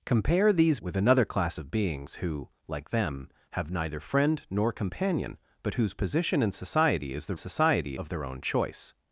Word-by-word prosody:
Compare 170 - +4
these 160 -7 +4
with 90 +1 -7
another 125 +5 +6
class 90 -4 -2
of 75 -5 -10
beings 80 -10 -2
who, 75 -6 -5 0.2
like 75 -2 -7
them, 75 - -2 0.2
have 75 - -4
neither 80 -4 -3
friend 140 - +2
nor 105 +4 +1
companion, 140 - -2 0.2
but - - -3
whose 105 -5 0
position 145 - +1
in 105 -4 +2
society 90 - +2
is 75 - -5
the - - -4
society 65 -2 +1
of 75 - -8
their 75 -5 -4
own 65 0 -9
choice. - - -1
95 Hz, 180 wpm, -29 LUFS, -, 0.2 s, another